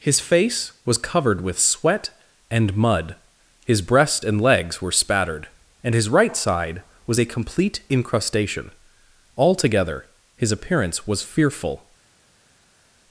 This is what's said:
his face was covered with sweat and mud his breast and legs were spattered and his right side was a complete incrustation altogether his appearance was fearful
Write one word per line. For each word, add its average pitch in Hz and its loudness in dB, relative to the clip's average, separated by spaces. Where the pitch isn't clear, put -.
his - 0
face - 0
was 120 0
covered 117 0
with 90 -4
sweat - 0
and 110 0
mud 101 0
his 107 2
breast 131 4
and 107 0
legs 104 2
were 90 -4
spattered 85 -2
and 120 0
his 113 2
right 214 2
side 85 -4
was 117 0
a 117 2
complete - -4
incrustation 113 -2
altogether 107 0
his 110 -2
appearance 107 -2
was 104 -2
fearful 135 -2